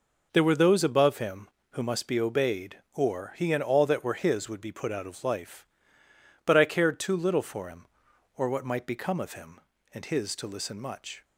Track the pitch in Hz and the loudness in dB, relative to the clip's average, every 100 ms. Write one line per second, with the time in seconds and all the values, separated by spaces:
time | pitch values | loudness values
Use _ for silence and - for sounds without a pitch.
0 | _ _ _ 170 160 151 170 196 156 127 | _ _ _ 2 4 6 6 6 4 6
1 | 143 - 107 95 101 _ _ - 120 117 | 4 4 -8 -8 -18 _ _ -6 -4 -4
2 | - 123 113 127 135 98 95 - _ - | -2 0 2 2 0 -2 -8 -18 _ -2
3 | 135 90 101 - 175 151 120 135 147 147 | 0 0 -10 -6 -2 0 4 4 4 2
4 | 120 - 180 110 - 107 107 - 120 101 | 0 0 0 0 -4 -12 -12 -8 -6 -6
5 | 95 90 127 107 90 - _ _ _ _ | -10 -8 -4 -4 -6 -20 _ _ _ _
6 | _ _ _ _ - 156 151 - 165 147 | _ _ _ _ 4 6 6 4 2 0
7 | - 185 180 170 - 107 90 85 _ _ | -4 -2 0 0 -2 -10 -10 -14 _ _
8 | _ _ _ - 127 131 127 123 - 117 | _ _ _ -4 -2 -2 -4 -6 -4 -6
9 | - 185 101 - 82 87 _ _ _ 110 | -4 -4 -6 -10 -18 -20 _ _ _ -14
10 | - 156 101 - 107 98 - 104 131 101 | -4 -4 -4 -8 -10 -10 -10 -10 -10 -12
11 | - - _ | -14 -18 _